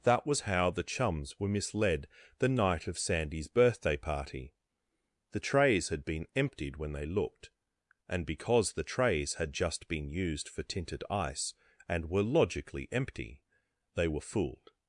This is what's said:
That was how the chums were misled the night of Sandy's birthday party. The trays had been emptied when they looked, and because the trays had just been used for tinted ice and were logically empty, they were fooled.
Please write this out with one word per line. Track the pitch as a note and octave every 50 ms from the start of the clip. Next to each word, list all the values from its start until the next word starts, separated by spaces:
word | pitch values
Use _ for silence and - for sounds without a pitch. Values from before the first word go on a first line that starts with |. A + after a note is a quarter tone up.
| -
That | A#2+ A#2+ A#2 -
was | D3+ D3 -
how | - G#2 F#2+ F2+ F2+ F2+
the | F2 F2 E2+
chums | - - - C3 G#2+ E2 D2+ C#2+ - - _
were | G#2 G2
misled | G2+ G2+ - - - G#2+ G#2+ G2 D#2+ C#2+ C#2 - - - - - _ _
the | C3 B2+
night | C3 B2 G2+ F#2 F2 D#2+ -
of | - E2+
Sandy's | - - - F#2+ D#2+ D#2 D2 D#2+ D#2+ D2+
birthday | - _ A#2+ B2 B2 A2+ - - D#2+ D2+
party. | D2 - D#2+ D2+ C#2+ C#2+ - - C2 B1+ C2 _ _ _ _ _ _ _ _ _ _ _ _ _ _ _ _
The | - G#2
trays | - - - C#3 C#3+ C#3 A2+ F2+ - -
had | E2 D2+ C#2
been | - D#2+ D#2+ E2 _ _
emptied | C3 C#3+ C#3 - - D2 C#2 C2+
when | D2+ D2+ D2+ D2
they | C#2+ D2+
looked, | D#2 F2+ G2+ E2+ - _ _ - - _ _ _ _ _ _ _ _ _ _ _ -
and | F#2 F2+ D#2+
because | D2+ D#2+ - - - A#2+ A#2+ G2+ - -
the | - D#2+
trays | - - - B2+ A#2+ - D2+ C#2+ - -
had | - E2+ D2+ C#2+
just | - F2+ E2 - - -
been | _ E2+ D#2 D2 C#2+
used | D2 F2+ F#2+ E2+ D#2 C#2+ - -
for | - - D2+
tinted | - - F#2 E2+ - - C2+ - -
ice | G2 G#2 E2+ C#2 C2 - - - - _ _ _ _ _ -
and | - F2 E2+ D#2+ D#2+
were | F2+ G2+ G#2
logically | A2 C#3 E3 B2 F2+ - D#2 - - - C#2+ C2+ -
empty, | - B2 C#3 - _ - A#1+ A1 B1 - _ _ _ _ _ _ _ _ _ _ _
they | - E2+
were | E2 D2+ C#2+
fooled. | - - - A2 F2 C2 - _ _ - _ _ _